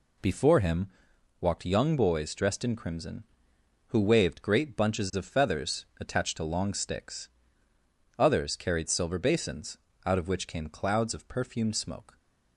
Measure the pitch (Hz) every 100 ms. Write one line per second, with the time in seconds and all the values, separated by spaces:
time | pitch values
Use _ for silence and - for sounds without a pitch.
0 | _ _ 98 - 135 165 90 82 101 _
1 | _ _ _ _ 87 82 92 98 147 151
2 | 95 80 78 - 98 - 120 113 92 85
3 | 85 95 - _ _ _ _ _ _ 113
4 | 101 113 90 - - 107 151 - 107 107
5 | 98 95 90 131 135 78 - - - _
6 | - 92 - - 80 85 98 92 - 62
7 | - - - _ _ _ _ _ _ _
8 | _ - 143 104 71 - - 85 78 -
9 | 85 87 110 165 - 76 - - _ _
10 | 92 92 85 90 - 85 78 - 98 110
11 | 117 - _ - 127 120 110 104 - -
12 | - _ _ _ _